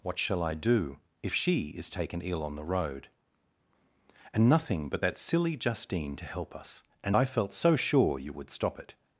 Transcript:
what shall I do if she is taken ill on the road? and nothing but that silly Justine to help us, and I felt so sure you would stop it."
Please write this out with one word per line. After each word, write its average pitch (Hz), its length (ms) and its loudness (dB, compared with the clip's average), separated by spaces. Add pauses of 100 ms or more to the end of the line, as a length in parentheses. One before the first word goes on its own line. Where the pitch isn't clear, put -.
what - 160 -4
shall 90 260 0
I 80 100 0
do 80 440 2 (240)
if 101 120 -4
she 127 360 0
is - 200 -8
taken 87 320 -4
ill 87 220 -2
on 73 120 -6
the 76 80 -8
road? 78 460 -2 (1200)
and 113 140 6
nothing 107 420 2
but - 140 -2
that 90 180 0
silly 170 380 0
Justine 82 600 -2
to - 80 -10
help 85 300 -8
us, - 280 -12 (200)
and 98 140 2
I 123 120 6
felt 104 280 -2
so 170 220 4
sure 95 420 4
you 71 160 -10
would 71 160 -10
stop - 280 -2
it." - 180 -18 (240)